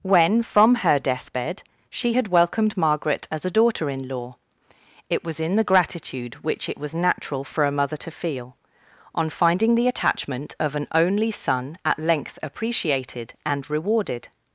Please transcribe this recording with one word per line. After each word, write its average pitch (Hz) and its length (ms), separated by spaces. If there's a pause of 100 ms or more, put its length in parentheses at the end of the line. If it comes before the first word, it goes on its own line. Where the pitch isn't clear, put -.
When, 190 380
from 226 340
her 170 220
deathbed, 127 640 (260)
she - 240
had 226 180
welcomed 180 480
Margaret 151 520
as 156 140
a 180 60
daughter 214 400
in 135 180
law, 127 300 (720)
it - 140
was 160 160
in 165 160
the 214 80
gratitude 151 720
which - 340
it - 80
was 147 160
natural 165 500
for 147 220
a 143 60
mother 143 260
to - 140
feel, 127 440 (580)
on 160 140
finding 185 480
the 240 120
attachment 147 760
of 147 160
an 147 180
only 196 380
son 135 520
at - 160
length 156 420
appreciated 139 920 (120)
and 143 240
rewarded. 160 580 (260)